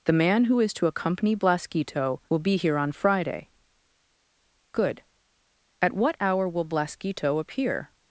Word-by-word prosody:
"The 165 - +4
man 185 +9 +5
who 245 0 +3
is 215 -3 +2
to 170 - +1
accompany 180 +7 0
Blasquito 165 -8 0
will 165 - +2
be 195 +5 +2
here 165 -4 +1
on 145 0 0
Friday." 195 +3 0 1.2
"Good." - - -1 0.8
"At - - +3
what 330 - +1
hour 190 -1 +1
will 170 -1 -2
Blasquito 155 0 -2
appear?" 255 - -3
175 Hz, 140 wpm, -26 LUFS, 155-195 Hz, 1.2 s, man